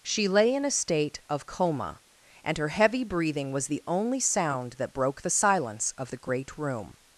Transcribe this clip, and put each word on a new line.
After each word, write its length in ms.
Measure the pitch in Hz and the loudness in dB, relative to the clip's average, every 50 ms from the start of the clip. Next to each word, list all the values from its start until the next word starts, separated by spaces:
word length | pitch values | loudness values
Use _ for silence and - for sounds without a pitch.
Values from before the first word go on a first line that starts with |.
| _ | _
She 240 | - - 220 208 | -2 0 0 2
lay 260 | 190 185 202 220 240 262 | 4 6 6 6 6 4
in 120 | 277 277 | 2 0
a 60 | 285 | 0
state 500 | - - - - 170 151 151 147 - - - - | 0 0 0 2 2 2 2 0 -2 -12 -6 -4
of 160 | 147 143 - | -4 -4 -4
coma, 560 | - - - 185 170 156 127 101 78 69 - _ _ _ _ _ - - - - | -8 -2 0 0 2 2 0 -4 -6 -8 -12 _ _ _ _ _ -20 -20 -8 -4
and 140 | - 160 | -4 -2
her 120 | 165 151 151 | 0 -2 -2
heavy 340 | 151 196 214 220 226 254 254 | 4 4 4 4 4 0 -4
breathing 480 | 202 185 170 165 156 143 147 139 135 | -2 -2 0 0 0 0 -2 -4 -2
was 160 | 135 139 135 | -2 -4 -2
the 160 | - 147 - - | -2 -4 -4 -2
only 340 | - 170 185 214 240 262 269 | -2 -2 0 0 -2 -2 0
sound 540 | - - - 208 175 151 139 127 123 123 - | 0 0 2 2 2 2 0 -2 -4 -8 -4
that 200 | - 127 - - | -6 -6 -4 0
broke 280 | 139 127 135 139 - | 0 0 0 0 -2
the 100 | - 180 | -4 -2
silence 640 | - - - 202 196 180 139 113 104 107 - - - - | 0 2 4 4 4 4 0 -2 -6 -6 -6 -6 -4 -6
of 140 | 131 - | -8 -8
the 60 | - | -8
great 400 | 123 - 127 127 127 135 - - | -10 -4 -4 -2 -2 -4 -6 -8
room. 420 | - 151 143 131 113 98 67 - _ _ _ _ | -6 -4 -4 -4 -4 -6 -10 -16 _ _ _ _